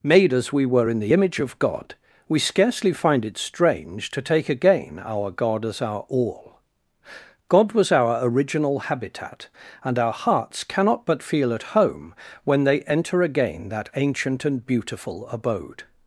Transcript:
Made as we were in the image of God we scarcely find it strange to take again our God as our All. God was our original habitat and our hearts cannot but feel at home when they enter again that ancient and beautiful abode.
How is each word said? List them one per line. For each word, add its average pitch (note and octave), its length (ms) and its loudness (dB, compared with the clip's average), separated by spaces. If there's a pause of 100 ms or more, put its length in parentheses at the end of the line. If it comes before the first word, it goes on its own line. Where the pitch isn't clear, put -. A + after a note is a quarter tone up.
Made D#3+ 300 6
as B2 180 0
we C#3 140 2
were B2 240 4
in A2+ 120 0
the G#2 140 4
image F#3+ 280 2
of - 180 -6
God - 380 -4 (320)
we D#3 120 0
scarcely G3 540 2
find C#3 320 2
it G#2+ 120 -8
strange G2 760 -2
to C3+ 100 -6
take D#3 280 0
again A#2+ 500 2
our G2+ 320 -6
God A2 320 -2
as A2 180 -6
our G#2+ 200 -4
All. - 580 -4 (880)
God G#3 240 6
was G3+ 200 2
our A#2+ 320 2
original C#3 560 0
habitat - 680 -10 (360)
and B2+ 140 0
our A#2 160 0
hearts - 500 -2
cannot G#3 420 0
but D#3+ 180 -2
feel C3+ 280 0
at - 220 -8
home F2 400 0 (300)
when C#3+ 200 2
they C#3 180 2
enter E3+ 420 0
again A2+ 460 -2
that G#2+ 260 -8
ancient C3+ 500 -2
and C3+ 200 -2
beautiful A2 640 -6
abode. G#2+ 540 -6 (240)